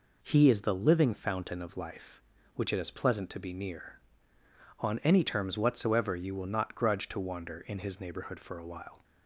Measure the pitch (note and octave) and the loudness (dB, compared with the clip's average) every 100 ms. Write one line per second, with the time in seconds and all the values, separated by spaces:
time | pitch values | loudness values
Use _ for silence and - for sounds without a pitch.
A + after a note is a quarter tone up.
0 | _ _ - D3 D3 G#2+ G#2+ F#2+ A#2 E3 | _ _ 2 8 8 6 2 2 4 6
1 | C#3 G#2 - F#2 F2+ F2+ F2 F#2 E2 - | 4 2 -2 -2 -4 -6 -6 -8 -10 -12
2 | - - _ _ _ - A2 G2 E2+ - | -18 -20 _ _ _ -4 -2 -2 -4 0
3 | C3 G#2+ F#2+ G2 F#2 F#2 G2 D#2+ - - | 0 2 -2 -6 -8 -6 -6 -8 -14 -20
4 | _ _ _ _ _ _ - - G#2+ A2 | _ _ _ _ _ _ -20 -4 -2 0
5 | D3+ F#3+ C3+ G#2+ F#2+ G2+ A2+ - A2+ A2 | 4 4 4 -2 -2 0 0 0 2 2
6 | G#2 F2 F#2 F#2+ F#2 A2 A2 - A2+ G2+ | 2 -4 -4 -4 -4 -2 -4 0 0 0
7 | - G#2 F#2 F2 E2+ D#2+ - G2+ G2 F2+ | -2 -4 -4 -6 -8 -10 -8 -6 -6 -6
8 | F2+ E2+ - F2+ - F2 E2+ E2+ D#2+ - | -8 -8 -10 -12 -10 -10 -8 -10 -14 -18
9 | _ _ | _ _